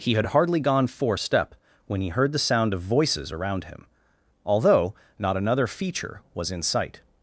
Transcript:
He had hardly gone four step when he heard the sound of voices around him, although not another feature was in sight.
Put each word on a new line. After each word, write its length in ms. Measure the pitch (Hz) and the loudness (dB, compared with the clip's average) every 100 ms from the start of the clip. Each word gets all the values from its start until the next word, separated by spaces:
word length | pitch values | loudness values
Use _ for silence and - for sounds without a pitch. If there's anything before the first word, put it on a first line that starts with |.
He 140 | 123 | 2
had 120 | 107 107 | 0 4
hardly 320 | 143 170 170 | 2 2 2
gone 280 | 139 135 127 | 2 2 0
four 280 | - 127 | 0 -2
step 420 | 95 - 120 80 - _ _ - | 0 0 0 0 -10 _ _ -6
when 120 | 98 | -4
he 80 | 95 | -2
heard 240 | 107 139 | 0 0
the 80 | 147 | 0
sound 340 | - 117 113 | 0 2 2
of 60 | 92 | -2
voices 540 | 92 123 156 76 71 | 0 2 2 -2 -6
around 320 | 80 95 95 | -6 -4 -4
him, 200 | - - - _ _ _ _ _ | -6 -16 -20 _ _ _ _ _
although 480 | - 104 170 143 90 - _ - | 0 2 6 4 2 -6 _ -4
not 180 | 98 | -2
another 320 | 95 101 131 117 | 0 0 0 0
feature 540 | - 190 175 - - _ | -2 -6 -6 -10 -14 _
was 180 | - 87 | -8 -6
in 120 | 92 | -4
sight. 380 | 82 120 92 - _ _ | -2 -2 -4 -10 _ _